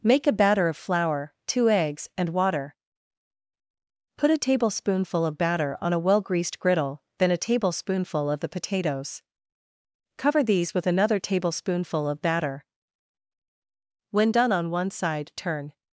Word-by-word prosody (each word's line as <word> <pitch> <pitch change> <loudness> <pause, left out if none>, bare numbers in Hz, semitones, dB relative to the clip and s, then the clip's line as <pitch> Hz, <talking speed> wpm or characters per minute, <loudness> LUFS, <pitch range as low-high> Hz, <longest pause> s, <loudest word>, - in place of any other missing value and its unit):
Make 255 +6 +5
a 290 - +5
batter 200 -3 +4
of 165 - -2
flour, 155 -5 -2
two 240 -2 +3
eggs, 160 -8 0
and 180 -2 -1
water. 165 -5 -1 1.4
Put 295 0 +3
a 315 - +4
tablespoonful 200 - 0
of 155 -1 -3
batter 165 -4 0
on 175 - 0
a 170 - +1
well 195 +5 +4
greased 175 -3 -2
griddle, 150 -6 0 0.2
then 185 -1 +4
a 175 - +2
tablespoonful 185 -8 -1
of 150 0 -2
the 165 - -4
potatoes. 165 -5 -4 0.9
Cover 295 +1 +3
these 190 -8 +1
with 180 -2 -1
another 200 +4 +3
tablespoonful 175 -4 -2
of 145 0 -4
batter. 150 -5 -1 1.5
When 215 +2 +3
done 240 -2 +4
on 170 -2 -1
one 180 +2 -1
side, 155 -5 -4
turn. 150 -5 -5
180 Hz, 145 wpm, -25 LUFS, 160-200 Hz, 1.5 s, Make